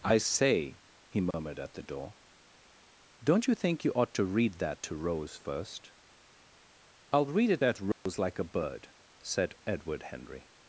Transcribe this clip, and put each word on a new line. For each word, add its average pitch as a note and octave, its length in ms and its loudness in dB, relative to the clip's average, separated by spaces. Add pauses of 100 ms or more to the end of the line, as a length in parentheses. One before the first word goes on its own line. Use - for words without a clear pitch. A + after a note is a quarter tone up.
"I A2 140 6
say," G#2+ 600 2 (300)
he G#2 120 0
murmured D#2+ 380 -2
at C#2 140 -10
the D#2+ 100 -10
door. C#2 320 -10 (1080)
"Don't F3 240 4
you B3+ 60 4
think E3+ 320 0
you D3+ 60 4
ought B2 240 2
to G#2 100 2
read G2+ 300 2
that D#2 280 -4
to E2 120 -8
Rose D#2+ 400 -2
first?" - 560 -8 (1200)
"I'll C#3+ 140 4
read G#3 240 2
it D#3 140 2
at B2 180 2
Rose G2 380 -2
like F#2 200 -2
a F#2+ 60 -2
bird," D#2 440 -4 (340)
said - 320 -2 (120)
Edward D#2 380 -4
Henry. C2 460 -14 (180)